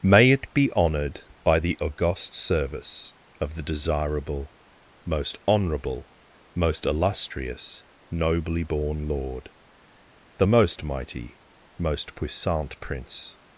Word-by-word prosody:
May 100 +7 +10
it 135 0 +2
be 140 -1 +4
honoured 80 -7 +1 0.2
by 80 0 +5
the 85 +1 -1
august 85 +4 -1
service 70 - +2 0.3
of 75 - -4
the 80 - -7
desirable, 75 -1 -2 0.5
most - - -2
honourable, 100 -7 0 0.4
most 80 -2 0
illustrious, 75 -6 -1 0.3
nobly 85 0 -1
born 75 -1 -3
lord, 65 -4 -6 0.9
the 95 - +5
most 105 -7 +5
mighty, 65 -3 -8 0.4
most 80 -4 -2
puissant 75 -4 0
prince. 65 -3 -4
80 Hz, 105 wpm, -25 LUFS, 75-85 Hz, 0.9 s, May